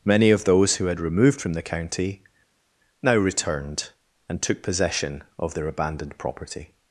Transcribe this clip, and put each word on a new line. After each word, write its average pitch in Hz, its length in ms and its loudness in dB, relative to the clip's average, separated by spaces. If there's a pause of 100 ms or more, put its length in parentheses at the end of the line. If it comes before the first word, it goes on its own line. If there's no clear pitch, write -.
Many 107 280 6
of 104 140 4
those 95 320 4
who 95 80 -4
had 87 140 -2
removed 92 400 4
from 87 140 -6
the 82 80 -4
county, 87 600 -6 (800)
now 123 140 2
returned 76 760 -2 (360)
and 87 140 -6
took - 200 -4
possession 80 640 -4 (140)
of 82 160 -6
their 78 140 -4
abandoned 78 520 -6
property. - 540 -12 (180)